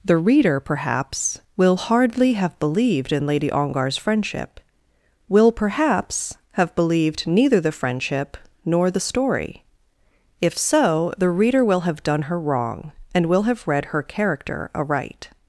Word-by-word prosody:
The 175 -3 +4
reader, 200 - +4
perhaps, - - -3 0.2
will 185 0 +5
hardly 250 +4 +2
have 185 -7 -3
believed 150 - 0
in 145 -1 -1
Lady 145 0 -1
Ongar's 135 -1 -1
friendship; 215 +5 -3 0.7
will, 215 +4 +7
perhaps, 230 +9 -1
have 180 -3 -1
believed 165 -2 0
neither 220 +4 +4
the 155 -1 0
friendship 135 0 -4 0.3
nor 175 +2 +2
the 195 - -2
story. 255 +7 -2 0.8
If 170 -1 0
so, 175 - +2
the 180 -1 +2
reader 235 +8 +3
will 185 -3 +2
have 170 -3 -4
done 150 0 0
her 175 +4 -4
wrong, 140 0 -4 0.2
and 180 -2 +2
will 185 +4 +2
have 240 -6 -2
read 145 -1 0
her 150 -2 -3
character 200 -3 -4
aright. - - -5
175 Hz, 145 wpm, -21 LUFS, 150-215 Hz, 0.8 s, will